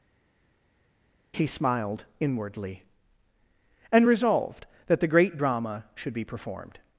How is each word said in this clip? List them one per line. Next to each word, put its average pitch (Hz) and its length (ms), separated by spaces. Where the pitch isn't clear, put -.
He 156 120
smiled 120 580
inwardly, 104 640
and 233 160
resolved 226 640
that 165 140
the 175 60
great 170 320
drama 117 480
should - 180
be 110 120
performed. 95 560